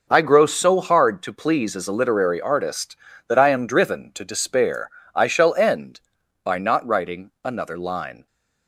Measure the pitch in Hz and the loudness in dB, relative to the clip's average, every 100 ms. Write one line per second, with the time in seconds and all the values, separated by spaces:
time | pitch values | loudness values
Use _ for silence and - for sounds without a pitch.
0 | _ 147 151 147 151 - 180 185 175 170 | _ 2 6 4 4 2 2 0 2 4
1 | 123 98 - 104 151 160 107 92 90 104 | 4 0 -12 -8 -2 -2 -2 -6 -6 -2
2 | 127 104 90 85 110 139 82 - - - | 0 2 0 -2 -2 -2 -2 -8 -12 -16
3 | - - _ 117 143 131 117 143 180 73 | -20 -20 _ 4 4 2 0 0 0 -4
4 | 60 - 101 107 - 127 104 62 55 - | -10 -16 -10 -8 -4 0 0 -2 -10 -18
5 | - - 120 - 165 170 214 98 67 - | -10 -2 0 4 2 4 0 0 -8 -20
6 | _ _ _ _ 95 92 98 139 123 104 | _ _ _ _ -6 -4 0 -2 0 -4
7 | 90 90 98 _ 127 113 85 82 90 90 | -2 -10 -14 _ -10 -8 -8 -8 -8 -8
8 | 71 58 _ _ _ _ | -10 -16 _ _ _ _